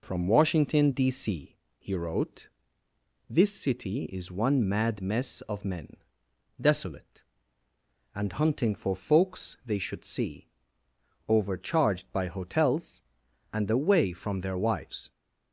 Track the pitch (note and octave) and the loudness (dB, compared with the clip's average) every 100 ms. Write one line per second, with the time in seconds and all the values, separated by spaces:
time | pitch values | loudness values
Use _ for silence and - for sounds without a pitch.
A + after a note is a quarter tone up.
0 | - F#2 F2+ A#2 D#3+ D#3+ D3 D3+ D3 C3 | -4 -2 4 4 4 2 2 4 2 4
1 | C3 C3 - E2+ C2+ _ _ _ - F#2 | 0 2 0 -2 -6 _ _ _ -4 -2
2 | E2 F2+ D#3+ - - _ _ _ _ _ | 0 -2 -2 -8 -20 _ _ _ _ _
3 | _ _ _ B2 G3+ - - B2 - A2+ | _ _ _ 2 2 2 -2 -2 -4 -4
4 | D#3+ F#2 F2+ F2+ A#2+ C#3+ G2 G#2 A2+ G#2 | -4 -6 -6 -2 2 2 2 2 0 -2
5 | F#2+ A2 A#2+ - - G#2 G2 F2+ - - | -2 0 -2 -6 -6 -6 -4 -6 -8 -18
6 | _ _ _ _ _ - C3 D3+ F2+ D2 | _ _ _ _ _ 0 2 2 -2 -10
7 | _ - _ _ _ _ _ _ _ _ | _ -20 _ _ _ _ _ _ _ _
8 | _ G2+ G#2 - D#3 D3+ A2+ G2+ - F#2+ | _ -6 -4 0 -2 0 -2 0 -4 -4
9 | - D#3 F#3 - - - A#2 G#2 - G2 | 4 4 4 -4 -8 -10 -4 -4 -4 -8
10 | - - G#2 D2+ _ _ _ _ _ _ | -6 -4 -4 -6 _ _ _ _ _ _
11 | _ _ - A2 G2 F#2 - D#3+ B2 F2+ | _ _ 0 0 2 -4 -2 2 2 0
12 | - G2 F#2 F#2 F2+ D#3+ D3 D3 - - | -4 -4 -2 -4 -4 2 2 0 -4 -14
13 | _ _ _ _ _ A2 G2+ A#2+ D#3+ F#3+ | _ _ _ _ _ -4 0 2 4 2
14 | G2+ E2+ G#2+ G2 F#2+ F#2 A2 F#2 - - | 2 -2 -4 -2 -2 0 0 -2 -4 -10
15 | - _ _ _ _ | -10 _ _ _ _